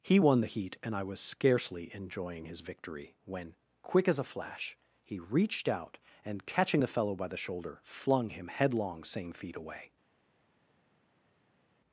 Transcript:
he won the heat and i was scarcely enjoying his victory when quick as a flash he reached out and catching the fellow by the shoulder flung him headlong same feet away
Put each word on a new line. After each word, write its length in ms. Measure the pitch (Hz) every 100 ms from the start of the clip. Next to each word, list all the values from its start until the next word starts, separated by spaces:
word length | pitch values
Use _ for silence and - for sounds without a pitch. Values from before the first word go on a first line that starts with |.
he 180 | - 196
won 220 | 156 127
the 80 |
heat 320 | 104 110 95 -
and 120 | 117
i 80 | 104
was 160 | 98 95
scarcely 720 | - - 135 123 - 90 85
enjoying 520 | 101 92 101 87 85
his 160 | 80 82
victory 540 | 90 87 - 73 71 _
when 300 | - 95 82 - _ _
quick 260 | - 185 190
as 120 | 143
a 40 |
flash 540 | 131 - - - - - _ _
he 160 | _ 98
reached 480 | 85 131 214 - -
out 300 | 98 78 - _ -
and 220 | 107 101
catching 360 | - - 185 156
the 80 | 127
fellow 280 | - 104
by 120 | 95 92
the 100 | 92
shoulder 440 | - 90 82 71
flung 480 | - - - 131 113
him 180 | 95 87
headlong 560 | - 139 117 98 82
same 280 | 80 110 87
feet 240 | - 92 80
away 340 | 78 - - _ _ _ _ _ _ _ _ _ _ _ _ _ _ _ _ _ _ _ _